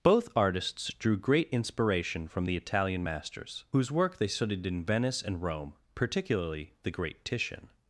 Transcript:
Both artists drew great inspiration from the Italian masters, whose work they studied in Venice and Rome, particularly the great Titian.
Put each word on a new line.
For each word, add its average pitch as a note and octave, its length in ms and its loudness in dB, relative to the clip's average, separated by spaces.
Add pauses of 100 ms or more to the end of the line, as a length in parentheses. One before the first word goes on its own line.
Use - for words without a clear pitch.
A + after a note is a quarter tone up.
Both A3+ 320 6
artists F#2+ 600 2
drew A2 200 2
great C3+ 340 2
inspiration G2+ 760 0
from F2+ 220 -2
the F2+ 100 0
Italian F#2+ 480 0
masters, - 680 -8
whose C3 180 2
work F3+ 280 0
they G#2 100 2
studied G2+ 380 -2
in F2 180 -2
Venice A#2 380 0
and F2+ 200 -4
Rome, D#2 320 -4 (200)
particularly F2+ 880 -2
the G2 80 -2
great E2 340 -4
Titian. - 460 -6 (200)